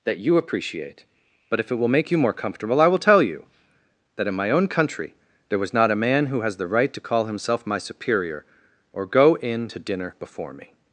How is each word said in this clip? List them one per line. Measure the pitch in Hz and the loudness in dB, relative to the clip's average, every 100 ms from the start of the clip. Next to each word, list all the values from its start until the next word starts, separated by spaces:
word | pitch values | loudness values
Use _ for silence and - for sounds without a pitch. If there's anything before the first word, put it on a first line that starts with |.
That | - 90 | -4 -2
you | 113 170 | 2 2
appreciate, | 170 98 - 85 71 - _ _ _ _ _ | 2 -6 -4 -8 -10 -14 _ _ _ _ _
but | 110 | -2
if | 110 | -2
it | |
will | 120 120 | 0 2
make | 135 160 | 2 2
you | 170 | 2
more | 120 | 2
comfortable | - 107 - 107 135 | 0 -8 -6 -2 4
I | 165 | 4
will | 180 | 4
tell | 208 202 | 6 6
you | 110 73 - _ _ _ _ _ _ | 6 -4 -14 _ _ _ _ _ _
that | - 101 | -6 -4
in | |
my | 95 101 | -2 0
own | 147 190 | 2 2
country | - 156 - 78 _ _ _ _ | 0 -2 -4 -12 _ _ _ _
there | 101 | -2
was | 98 | 0
not | 117 113 | 2 2
a | |
man | 104 117 135 143 | 2 2 0 0
who | 131 | -2
has | 110 95 | -4 -4
the | 87 | -2
right | 110 135 | 0 0
to | - | -4
call | - 117 | -2 -2
himself | 110 104 - 117 - | -2 -4 -4 -4 -2
my | 101 | -6
superior | - - - 107 87 73 _ _ _ _ _ | -6 -8 -2 0 -2 -8 _ _ _ _ _
or | 92 | -10
go | 95 131 147 | 0 6 6
in | 160 123 117 113 | 4 -4 -6 -6
to | - | -8
dinner | - 92 90 - | -6 -6 -6 -10
before | 85 - 78 | -14 -10 -10
me." | 67 62 _ _ | -12 -20 _ _